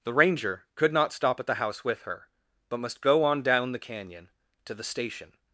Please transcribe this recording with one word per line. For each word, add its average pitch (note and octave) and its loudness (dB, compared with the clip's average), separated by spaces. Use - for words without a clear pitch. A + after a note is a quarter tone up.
The A#2+ -6
Ranger B2+ 2
could D#3 2
not D#3 2
stop B2+ 0
at B2 -8
the B2+ 0
house A2 -4
with A#2 -2
her, - -10
but A#2+ -4
must A#2+ -8
go D3+ 6
on D3 2
down B2+ 2
the B2 -6
canyon, F#2 -12
to A2 -10
the A2 -10
Station. A2 -8